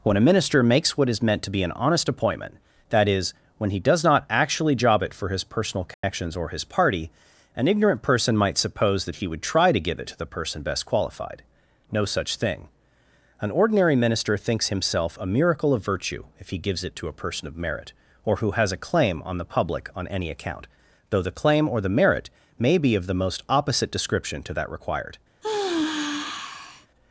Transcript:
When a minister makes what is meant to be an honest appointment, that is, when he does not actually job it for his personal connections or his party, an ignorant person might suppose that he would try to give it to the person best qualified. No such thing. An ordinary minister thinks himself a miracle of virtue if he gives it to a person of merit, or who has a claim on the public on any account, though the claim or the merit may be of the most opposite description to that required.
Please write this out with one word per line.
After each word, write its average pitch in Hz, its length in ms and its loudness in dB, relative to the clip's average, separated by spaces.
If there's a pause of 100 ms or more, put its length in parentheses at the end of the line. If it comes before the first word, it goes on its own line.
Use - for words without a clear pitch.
When 104 140 4
a 101 40 6
minister 151 420 6
makes 120 340 4
what 135 120 4
is 110 120 -2
meant 107 220 2
to 101 80 -8
be 98 100 0
an 87 120 -2
honest 156 360 0
appointment, 95 460 -4 (340)
that 104 180 4
is, 95 280 0 (240)
when 107 100 0
he 98 100 -2
does 151 240 2
not 151 280 4
actually 147 420 2
job 110 300 4
it - 100 -6
for 95 160 -6
his 92 140 -4
personal - 400 -4
connections 87 520 -6
or 82 140 -4
his 82 160 -8
party, 98 460 0 (440)
an 123 120 0
ignorant 208 340 2
person 120 340 2
might 101 220 2
suppose 98 480 0
that 85 120 -8
he 98 100 -4
would 80 160 -6
try 175 280 4
to 113 80 2
give 80 200 -4
it 64 80 -10
to - 100 -16
the 82 80 -6
person 80 380 -8
best 71 240 -4
qualified. - 560 -4 (480)
No 107 120 0
such - 340 -4
thing. 95 320 -4 (720)
An 104 100 -4
ordinary 185 440 4
minister 113 420 2
thinks 113 320 -2
himself 90 520 -2
a 95 60 -4
miracle 147 440 2
of 113 140 0
virtue 92 380 -4 (160)
if - 100 -18
he 98 80 -4
gives 90 260 -4
it 80 120 -8
to - 120 -8
a 76 60 -8
person - 340 -8
of 73 100 -10
merit, 80 360 -6 (320)
or 104 120 2
who 107 140 0
has 104 200 2
a 90 60 -4
claim 113 440 0
on 92 160 -6
the 85 80 -6
public 80 500 -2
on 90 120 -6
any 90 240 -4
account, - 340 -10 (460)
though 98 100 2
the 90 100 -4
claim 151 380 2
or 117 100 -2
the 95 100 -2
merit 113 420 2 (260)
may 151 220 2
be 131 160 4
of 90 100 0
the 92 80 -2
most 92 340 -2
opposite 139 440 0
description 92 500 -4
to - 120 -10
that 78 180 -6
required. - 480 -8 (1900)